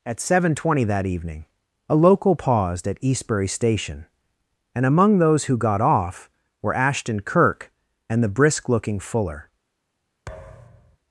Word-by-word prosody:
At 120 -1 -9
seven 180 -3 +1
twenty 155 -2 0
that 100 -2 -2
evening 85 -4 -8 0.4
a 155 - +1
local 185 +4 +5
paused 100 - -2
at 100 - -5
Eastbury 115 -6 -2
Station; 90 - -3 0.7
and 125 +2 -1
among 190 +8 +5
those 155 -3 +3
who 130 - 0
got 110 -4 -1
off - - 0 0.3
were - - -2
Ashton 130 -4 -1
Kirk, 100 - 0 0.4
and 115 +1 0
the 115 - 0
brisk 140 +6 +1
looking 110 -4 -2
Fuller. 95 -11 -6
120 Hz, 135 wpm, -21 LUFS, 100-145 Hz, 0.7 s, local